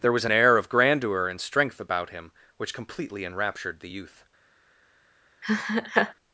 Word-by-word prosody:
There 120 - +4
was 120 -1 0
an 115 - 0
air 115 +2 +7
of - - -3
grandeur 120 -8 +3
and 90 -1 -7
strength - - 0
about 90 0 -4
him 85 -2 -15 0.3
which - - -7
completely 100 -1 -10
enraptured 95 +3 -5
the 90 - -15
youth. 95 -1 -15
100 Hz, 140 wpm, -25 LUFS, 90-120 Hz, 0.3 s, air